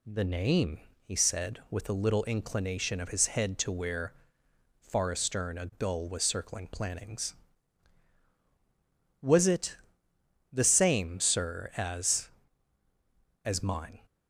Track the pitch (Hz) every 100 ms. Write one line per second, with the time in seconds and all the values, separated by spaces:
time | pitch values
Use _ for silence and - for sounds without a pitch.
0 | - 104 95 87 104 175 95 76 - _
1 | - 92 - 85 90 113 - 107 - 98
2 | 104 104 113 110 - 107 92 92 - 95
3 | 90 98 - - 104 95 - 90 87 85
4 | 85 - _ _ _ _ _ _ - 107
5 | 92 87 - 98 87 85 90 - 98 85
6 | 87 87 - - - 101 90 - 98 87
7 | 101 110 - - _ _ _ _ _ _
8 | _ _ _ _ _ _ _ _ _ _
9 | _ _ 135 170 185 175 - - - _
10 | _ _ _ _ _ 127 123 - 185 123
11 | 85 92 - - 85 90 95 - 90 90
12 | 92 - - - _ _ _ _ _ _
13 | _ _ _ _ 113 90 98 85 78 -
14 | _ _